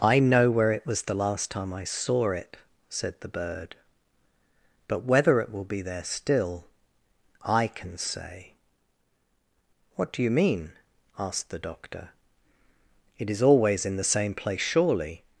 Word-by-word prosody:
"I 110 +5 +7
know 125 -2 +7
where 110 -2 +4
it 110 - -4
was 115 -3 -1
the 105 - -3
last 100 0 -2
time 95 -1 -6
I 95 +1 -8
saw 120 +4 0
it," 90 -1 -8 0.3
said - - -6
the - - -11
bird. 85 0 -8 1.1
"But - - -3
whether 130 0 +6
it 110 - -5
will 100 -2 -7
be 100 0 -6
there 90 -2 -8
still, 90 -1 -1 0.8
I 115 +2 +2
can 90 -4 -13
say." - - -7 1.4
"What - - -3
do 125 - -2
you 120 - +2
mean?" 115 - +2 0.5
asked - - -4
the - - -8
Doctor. - - -12 1.1
"It - - -5
is 105 +3 -2
always 110 -8 +6
in 95 0 -3
the 95 - -4
same 105 0 +2
place 95 -1 -5
surely?" 165 - +1
105 Hz, 150 wpm, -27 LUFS, 95-120 Hz, 1.4 s, I